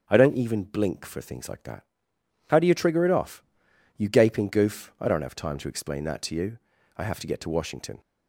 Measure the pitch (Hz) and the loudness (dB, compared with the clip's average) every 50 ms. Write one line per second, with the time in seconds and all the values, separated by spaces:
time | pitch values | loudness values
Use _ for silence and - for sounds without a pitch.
0 | _ _ 101 110 131 147 - 127 123 113 113 107 95 92 - 107 104 95 78 - | _ _ 6 8 8 6 6 0 -2 0 -2 -4 -4 -4 -2 0 0 0 -2 -4
1 | - - - 67 - - 65 62 60 - - - _ 58 55 50 _ _ _ _ | -10 -12 -12 -12 -10 -10 -12 -12 -10 -12 -12 -12 _ -14 -14 -14 _ _ _ _
2 | _ _ _ _ _ _ _ _ _ _ 151 160 165 180 170 - - 175 156 165 | _ _ _ _ _ _ _ _ _ _ 2 4 6 4 2 4 2 0 2 2
3 | 175 180 185 127 - - - - _ _ _ _ _ _ _ _ _ _ _ - | 0 2 0 0 -2 -4 -12 -20 _ _ _ _ _ _ _ _ _ _ _ -4
4 | 107 104 - 127 113 113 - - 104 98 - 107 104 107 - - - - _ _ | -4 4 6 6 6 6 4 -2 -4 0 2 2 2 2 0 -6 -16 -20 _ _
5 | - 113 95 78 69 65 - - - 80 71 69 - 71 - - - 76 73 69 | -2 0 0 0 -2 -6 -10 -8 -6 -6 -6 -6 -8 -8 -10 -8 -8 -6 -6 -6
6 | 76 80 71 - - - 78 82 90 104 117 117 _ _ _ _ _ _ _ - | -4 -6 -6 -8 -8 -6 -6 -4 -4 -6 -8 -12 _ _ _ _ _ _ _ -8
7 | 80 80 - - - 78 73 - - 85 80 82 78 - - 62 - - 52 - | -6 -6 -6 -8 -6 -8 -8 -6 -6 -4 -4 -4 -4 -6 -12 -12 -12 -14 -14 -16
8 | _ _ _ _ _ | _ _ _ _ _